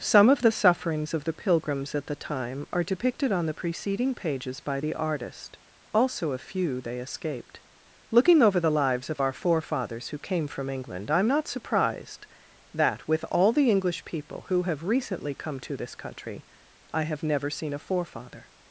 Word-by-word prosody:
Some 210 +4 +8
of 275 - +4
the 230 -2 +7
sufferings 165 -7 +2
of 155 -3 -2
the 165 - -1
Pilgrims 150 -6 0
at 145 -1 -3
the 145 - -3
time 135 -1 -5
are 175 - +2
depicted 245 - -1
on 175 -4 +1
the 155 - -1
preceding 200 - -2
pages 135 - -4
by 140 -2 -3
the 155 +2 -2
artist, 155 -5 -5 0.4
also 220 - +2
a 130 - -3
few 165 -5 -3
they 125 0 -6
escaped. 135 0 -7 0.5
Looking 285 +8 +7
over 200 -6 +6
the 160 -1 +3
lives 135 -3 +1
of 150 -3 -3
our 135 -1 +1
forefathers 150 -7 -1
who 150 - -7
came 165 -3 -2
from 135 -1 -6
England, 125 -8 -6
I 175 - +5
am 210 - +3
not 295 +5 +2
surprised - - -2 0.5
that, - - +1
with 160 0 +1
all 200 +5 +5
the 275 -3 +4
English 190 -4 +1
people 150 -3 -8
who 180 -1 +2
have 165 -3 -3
recently 195 - -1
come 140 0 -7
to - - -7
this - - -7
country, - - -10 0.5
I 160 -1 0
have 155 -1 -5
never 145 -2 0
seen 150 0 -4
a 145 - -4
forefather. 160 -10 -6
155 Hz, 185 wpm, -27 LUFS, 140-190 Hz, 0.5 s, Some